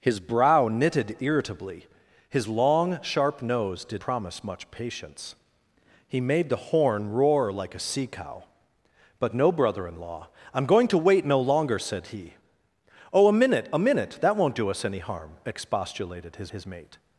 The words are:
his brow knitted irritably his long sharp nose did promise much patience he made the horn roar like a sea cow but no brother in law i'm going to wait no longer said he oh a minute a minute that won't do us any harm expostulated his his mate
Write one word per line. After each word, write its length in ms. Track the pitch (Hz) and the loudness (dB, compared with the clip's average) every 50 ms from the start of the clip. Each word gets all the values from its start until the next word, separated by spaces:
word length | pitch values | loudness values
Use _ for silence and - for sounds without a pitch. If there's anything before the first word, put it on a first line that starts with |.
his 180 | - 131 113 98 | 2 0 -2 -2
brow 480 | 87 - 113 117 127 147 160 156 127 | -4 -2 2 4 4 6 6 6 4
knitted 480 | 110 110 113 139 165 - 147 113 101 110 - | 2 2 0 0 2 2 0 -2 -2 -6 -6
irritably 680 | 127 139 156 143 - - 101 - 98 95 87 80 - _ _ _ _ _ _ _ _ | -4 0 0 0 -2 -4 -10 -10 -10 -12 -12 -14 -18 _ _ _ _ _ _ _ _
his 200 | _ - 139 110 | _ -4 -4 -2
long 520 | 107 110 113 123 143 151 160 170 180 180 147 - | -2 0 2 2 2 2 2 0 -2 -4 -6 -8
sharp 380 | - - 160 139 143 147 - | -4 -2 0 0 0 -2 -4
nose 440 | 127 117 123 120 107 95 90 85 - | -4 -4 -2 -2 -2 -4 -6 -8 -10
did 180 | - 117 98 | -10 -10 -8
promise 440 | - - 127 120 104 104 - - - | -6 -4 -4 -4 -6 -8 -12 -10 -10
much 260 | 104 90 - - _ | -10 -10 -12 -14 _
patience 640 | - - 117 120 - - - 76 73 - - - - _ _ _ _ _ _ _ _ _ _ _ _ _ _ | -12 -10 -10 -10 -10 -12 -14 -16 -16 -18 -18 -18 -18 _ _ _ _ _ _ _ _ _ _ _ _ _ _
he 140 | _ - 131 | _ -4 -2
made 300 | 123 127 143 170 170 139 | 0 0 0 0 2 0
the 60 | 127 | -2
horn 540 | - - - - 160 151 131 107 104 104 104 | -4 -2 0 2 4 4 4 2 0 -2 -2
roar 420 | 107 123 139 147 151 143 127 101 | 2 2 4 4 4 4 2 0
like 220 | 95 98 95 92 - | -2 -4 -8 -8 -8
a 60 | 90 | -10
sea 260 | - - - 139 135 | -8 -6 -4 -6 -6
cow 380 | 120 - 95 82 71 - - - _ _ _ _ _ _ _ _ _ _ _ _ _ _ _ | -6 -8 -12 -12 -12 -14 -16 -16 _ _ _ _ _ _ _ _ _ _ _ _ _ _ _
but 160 | 127 113 104 | -4 -2 0
no 180 | 123 143 175 | 2 2 2
brother 340 | 175 156 131 110 101 104 92 | 4 4 2 2 0 -4 -10
in 120 | 87 85 85 | -10 -10 -12
law 300 | 85 85 85 80 80 - _ - - - | -12 -12 -12 -12 -14 -18 _ -20 -20 -6
i'm 140 | - 131 135 | -4 -4 2
going 220 | 127 185 226 247 - | 6 6 6 6 4
to 100 | 202 170 | 2 4
wait 260 | 160 190 196 190 147 | 6 6 4 6 4
no 160 | 143 143 135 | 4 2 2
longer 380 | 127 127 139 156 156 135 110 92 | 4 4 2 2 2 0 -2 -2
said 300 | - - 107 92 82 - | -2 -6 -8 -8 -8 -10
he 260 | - 104 87 82 - _ _ _ _ _ _ _ _ _ _ _ _ - - - - | -12 -12 -14 -14 -20 _ _ _ _ _ _ _ _ _ _ _ _ -20 -16 0 4
oh 140 | 185 202 208 | 6 6 8
a 40 | |
minute 380 | 208 220 254 262 226 120 - - | 8 6 4 4 4 0 0 0
a 60 | - 151 | -2 2
minute 400 | 190 262 285 156 101 87 - - | 2 2 2 2 -2 -4 -4 0
that 160 | - 185 214 | 0 2 2
won't 200 | 214 180 139 117 | 2 0 0 0
do 120 | - 110 98 | 0 -2 -2
us 160 | 95 - - | -2 -2 -4
any 140 | 104 98 92 | -6 -6 -6
harm 400 | 85 - 101 85 80 76 80 - _ | -8 -8 -8 -10 -10 -14 -18 -12 _
expostulated 920 | 87 85 - - _ - 101 92 - - - 98 87 87 87 82 85 - | -12 -10 -10 -6 _ -2 -2 -2 -6 -8 -10 -10 -8 -10 -14 -14 -16 -14
his 160 | - 104 85 | -14 -14 -12
his 160 | - 98 - | -12 -12 -12
mate 320 | 98 90 87 76 _ - _ _ _ _ | -12 -14 -14 -16 _ -20 _ _ _ _